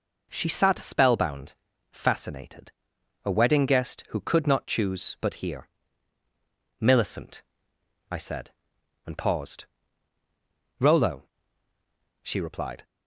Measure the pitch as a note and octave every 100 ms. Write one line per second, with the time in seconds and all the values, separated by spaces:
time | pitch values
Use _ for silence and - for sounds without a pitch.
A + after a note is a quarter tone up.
0 | _ _ _ - E3 - G3 F#3+ - -
1 | C3 A#2 D#2+ C#2+ C2+ _ _ _ _ -
2 | - A2 - C#2 C2 - - _ _ _
3 | _ _ G#2 F#2 B2 D3 C3+ C3 B2+ -
4 | - G#2+ - E3 D3 C3+ - - G2+ F#2
5 | - - G#2 - F#2 C#2 - _ _ _
6 | _ _ _ _ _ _ _ _ A2+ B2+
7 | G#2 - - - _ _ _ _ _ _
8 | _ E2+ - C#2+ - _ _ _ _ _
9 | - D#2+ G#2 E2 C#2+ - - _ _ _
10 | _ _ _ _ _ _ _ _ C3+ D#3+
11 | G#2 C2+ _ _ _ _ _ _ _ _
12 | _ _ - G2+ E2 - C#2 B1 - _